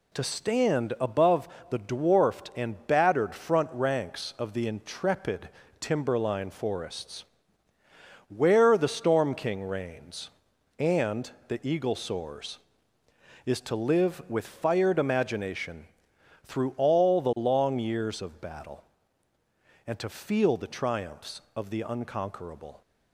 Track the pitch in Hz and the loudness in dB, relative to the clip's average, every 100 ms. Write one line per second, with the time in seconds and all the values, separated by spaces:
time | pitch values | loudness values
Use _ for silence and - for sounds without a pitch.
0 | _ - 135 - - 240 247 135 117 120 | _ -6 -6 -4 -2 2 4 2 0 -2
1 | 127 107 170 170 - - - 123 101 123 | -2 4 6 6 0 -20 -6 -6 -4 -2
2 | 160 190 135 - - - 120 98 - 147 | 4 6 4 0 -12 -6 -6 -6 0 4
3 | 180 156 104 - - 165 151 123 131 135 | 4 4 -2 -4 0 2 2 0 0 0
4 | 90 - - - 117 113 117 107 - - | -4 -10 -12 -8 -4 -2 -2 -4 -10 -4
5 | 190 190 - 92 - - - _ - 151 | -2 -2 -4 -6 -10 -20 -20 _ -4 -2
6 | 139 120 110 98 95 - 110 95 80 - | 2 0 0 -2 -4 -6 -4 -4 -6 -12
7 | - - - _ _ _ _ _ _ - | -14 -18 -18 _ _ _ _ _ _ -20
8 | - - _ 101 160 214 233 214 147 - | -20 -20 _ 2 6 8 6 6 2 0
9 | 175 160 147 127 120 95 95 95 90 80 | 4 4 4 0 -4 -4 -4 -6 -6 -14
10 | 78 - - _ _ _ _ - 151 175 | -16 -16 -16 _ _ _ _ -2 0 2
11 | 110 110 127 - - 117 127 156 127 110 | 0 -2 -6 -14 -8 -6 -2 -2 -2 -4
12 | - 95 78 73 - - _ _ _ _ | -4 -6 -6 -12 -14 -16 _ _ _ _
13 | _ _ - - - 123 - 110 117 165 | _ _ -20 -8 -2 -2 -2 -2 2 2
14 | 180 - - 113 - - 160 175 185 165 | 2 -2 -4 -4 -4 -2 0 4 4 2
15 | 139 127 127 110 98 90 - 82 80 _ | 2 0 0 -2 -4 -6 -10 -14 -20 _
16 | _ _ _ _ - 135 131 - 143 170 | _ _ _ _ -8 -2 -2 2 4 6
17 | 185 185 127 117 120 131 135 131 113 113 | 6 4 2 0 2 2 2 0 -2 -2
18 | 110 104 92 78 87 78 73 69 _ _ | -4 -6 -12 -12 -14 -12 -14 -16 _ _
19 | _ _ _ _ _ _ _ _ - 113 | _ _ _ _ _ _ _ _ -10 -8
20 | 110 - - 214 202 113 95 - 127 113 | -8 -12 -2 2 4 2 -4 -4 -2 -2
21 | 87 78 - - _ - 101 110 113 120 | -6 -12 -16 -18 _ -10 -6 -6 -4 -6
22 | 117 110 98 - 87 76 76 - _ _ | -6 -6 -6 -8 -12 -12 -16 -18 _ _
23 | _ | _